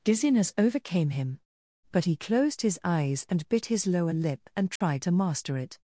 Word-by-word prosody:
Dizziness 220 - +4
overcame 205 - +2
him, 135 0 -4 0.5
but 180 -3 +2
he 170 -3 +2
closed 250 - +1
his 205 -7 +1
eyes 145 -6 0
and 175 -5 -1
bit 230 -1 +1
his 225 -4 +1
lower 175 -3 +1
lip 160 -4 -3
and 190 -2 0
tried 145 -9 -1
to 175 - -2
master 175 -6 0
it. 130 -1 -8
175 Hz, 180 wpm, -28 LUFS, 150-215 Hz, 0.5 s, Dizziness